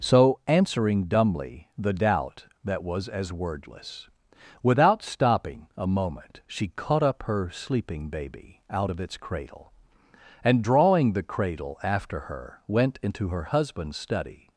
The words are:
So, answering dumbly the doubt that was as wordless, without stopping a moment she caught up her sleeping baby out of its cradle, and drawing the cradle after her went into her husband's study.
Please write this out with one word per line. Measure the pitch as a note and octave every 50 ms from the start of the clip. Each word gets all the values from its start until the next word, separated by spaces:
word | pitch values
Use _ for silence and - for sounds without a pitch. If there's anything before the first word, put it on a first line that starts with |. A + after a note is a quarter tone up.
| -
So, | - C3 B2+ B2+ C3+ C3 _ _
answering | - D3+ F3+ G3 - - B2+ A2 G#2+ G#2 G2+ F#2
dumbly | E2 G#2 A2 A2+ G#2+ F2 D2 C2+ B1+ A#1+ - - _ _
the | - G2 G#2 G2
doubt | E2+ G#2+ G#2+ G2+ D#2+ C2 C2+ _ - - _ _ _ -
that | G2+ F#2+ - F2
was | F2 F2 F#2+ F#2
as | - A2 G2 G2 E2+
wordless, | F2 E2+ F2+ E2+ D#2 D2 - - - - - - - - - - _ _ _ _ _ _ - - - - -
without | A#2+ B2 B2+ D#3 F#3 G#3+ A3 -
stopping | - - _ C3+ A#2+ A2+ G2 - - D2 D#2 D2+ _ _
a | - G2
moment | F#2 F#2+ F#2+ F#2+ F2 D2 - - _ - - _
she | _ - - A2 F2
caught | _ - - - D3 D#3 D3+
up | C#3 B2+ _ -
her | - G#2+ G2+ F#2 E2+
sleeping | - - - - C3+ A#2+ - - E2+ D2+ D2+ D2+
baby | D#2 D#2 C#2+ C#2 - - - - - _ _
out | - - F#2+ G2+ G2
of | F2+ E2+
its | F#2 - -
cradle, | - - - F#2 D#2 C#2 - - - - - _ _ _ _ _ _ _ _ - _ - - - -
and | - A#2 B2+ B2
drawing | G#2+ A2 B2+ C#3+ E3 F#3+ F#3+ F3 C#3 A#2 F#2+
the | G2+ F2
cradle | - - - G#2 F2+ E2 D2+ D2 C#2 D2 -
after | - G2 G2+ G2 - - - D2 - -
her | C#2+ C2 B1 B1 - _ _
went | - G2+ A2+ B2+ C3+ - -
into | - G#2+ - - G#2+ F2
her | F2 F2 D#2
husband's | - - D3+ D#3 - - F#2 E2 D2+ D2
study. | - - - A2+ F#2 - C2+ - - _ _ _